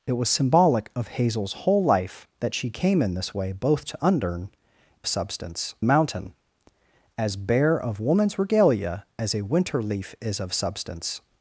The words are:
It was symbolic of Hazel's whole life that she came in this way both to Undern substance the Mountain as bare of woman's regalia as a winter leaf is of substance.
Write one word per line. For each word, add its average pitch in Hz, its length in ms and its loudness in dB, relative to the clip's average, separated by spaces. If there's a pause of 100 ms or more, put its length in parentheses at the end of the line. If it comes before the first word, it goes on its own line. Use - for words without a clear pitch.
It 127 60 0
was 120 160 0
symbolic 143 640 4
of 120 140 -4
Hazel's 110 440 -2
whole 196 300 2
life 101 440 2 (120)
that 120 160 -2
she 123 140 -4
came 185 320 2
in 98 120 0
this 90 220 -6
way 95 180 -4
both 135 340 0
to - 140 -12
Undern 98 500 0 (560)
substance - 760 -6
the 110 60 0
Mountain 123 480 2 (840)
as 107 180 -2
bare 123 420 2
of 104 220 -6
woman's 190 380 2
regalia 131 680 2 (160)
as 110 160 -2
a 104 60 -2
winter 135 400 0
leaf 101 400 -4
is 110 180 -4
of 92 120 -6
substance. - 680 -6 (180)